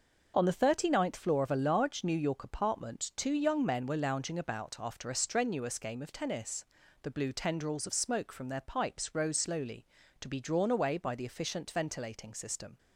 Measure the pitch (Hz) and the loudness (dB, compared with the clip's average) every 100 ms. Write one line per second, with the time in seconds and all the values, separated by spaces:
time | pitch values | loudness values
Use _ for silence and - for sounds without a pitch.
0 | _ _ _ 202 185 180 262 311 339 214 | _ _ _ 4 4 6 4 6 4 4
1 | 180 - 180 143 135 135 143 170 190 - | 4 0 2 4 4 2 4 4 2 0
2 | 175 165 147 135 - - 214 - 117 120 | 0 2 2 0 -6 -2 0 0 -6 -6
3 | - - 269 294 294 302 226 123 127 156 | -6 -2 0 2 2 4 2 2 0 0
4 | 143 135 135 170 - 110 98 - 113 - | 0 0 -2 -4 -4 -4 -6 -6 -8 -6
5 | 117 127 - 233 247 156 120 - 110 120 | -4 -2 0 2 2 0 -2 -4 -6 -6
6 | 147 - 294 139 110 - - _ - _ | -8 -6 -4 -2 -4 -10 -12 _ -20 _
7 | 151 143 135 127 175 165 151 151 - - | -6 0 -2 0 -2 0 -2 -2 -2 -2
8 | - 233 - - 127 135 - 262 185 - | 0 0 -2 -8 -6 -6 -4 -2 -2 -4
9 | - 160 156 156 - 165 123 113 - _ | -4 0 2 0 0 -2 -4 -8 -16 _
10 | - _ 135 135 127 165 208 240 139 165 | -20 _ -6 -6 2 2 4 4 2 2
11 | 135 123 123 - 165 180 - 175 156 - | -2 -4 -6 -4 -4 -4 -4 -2 -2 -4
12 | 117 110 110 107 113 - 101 117 _ | -6 -8 -12 -12 -8 -8 -8 -16 _